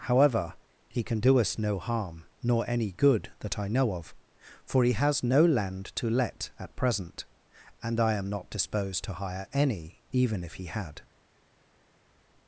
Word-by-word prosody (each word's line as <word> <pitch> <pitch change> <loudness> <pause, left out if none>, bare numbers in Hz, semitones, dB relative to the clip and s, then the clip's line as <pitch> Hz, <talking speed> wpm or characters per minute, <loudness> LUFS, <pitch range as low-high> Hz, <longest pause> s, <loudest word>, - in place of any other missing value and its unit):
However, 125 -8 +4 0.3
he 120 - -2
can 110 0 -2
do 130 +4 +6
us 115 - +1
no 105 -2 0
harm, 90 -4 -4
nor 120 -2 +2
any 115 -5 -1
good, 135 +2 +3
that 105 - -4
I 100 - -2
know 120 0 +2
of; 85 -2 -10 0.5
for 130 -2 +3
he 125 - +4
has 145 +3 +2
no 135 +7 +6
land 95 - 0
to 115 - 0
let 120 +1 -1
at - - -12
present, 110 -9 -1 0.6
and 115 0 -2
I 110 -1 +4
am 100 -2 -3
not 100 -2 -5
disposed 100 -2 -1
to 90 -3 -7
hire 95 0 -6
any 115 - -1
even 115 -8 +1
if 85 - -11
he 95 - -9
had.' 85 -4 -7
110 Hz, 170 wpm, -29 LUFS, 95-125 Hz, 0.6 s, do